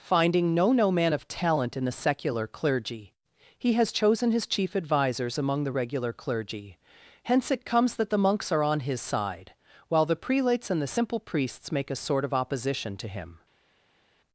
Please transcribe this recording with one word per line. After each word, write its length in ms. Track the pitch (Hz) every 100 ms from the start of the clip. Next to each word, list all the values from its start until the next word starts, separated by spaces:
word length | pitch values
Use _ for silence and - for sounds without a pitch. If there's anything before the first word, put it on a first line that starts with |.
Finding 540 | - 175 170 175 175
no 180 | 165 196
no 180 | 254 202
man 220 | 180 165
of 160 | 147 -
talent 480 | - 175 151 123 135
in 80 |
the 80 | 127
secular 560 | - 147 143 151 117 110
clergy, 640 | - 151 131 110 113 104 _ _ _ _ _
he 160 | 247
has 180 | 226 220
chosen 400 | - 214 226 240
his 160 | 226 -
chief 300 | - 190 196
advisers 600 | 156 147 135 120 120 135
among 280 | 139 143
the 80 | 143
regular 400 | 131 120 135 120
clergy; 680 | - - 113 104 107 101 90 _ - - _
hence 260 | - 254 -
it 140 | 262
comes 320 | - 240 247 -
that 120 | 214
the 160 | 208
monks 280 | 196 208 -
are 100 | 156
on 160 | 151 151
his 200 | 131 127
side, 540 | - 120 101 87 92 _ _ - _
while 160 | 160
the 100 | 156
prelates 560 | 160 - 269 254 240 -
and 100 | 170
the 140 | 143
simple 260 | - 233 226
priests 540 | - 151 131 - -
make 180 | 147 139
a 60 | 135
sort 300 | - 139 135
of 80 |
opposition 640 | 131 127 131 123 135 110 98
to 100 | 104
him. 320 | 95 85 82 _ _ _ _ _ _ _ _ _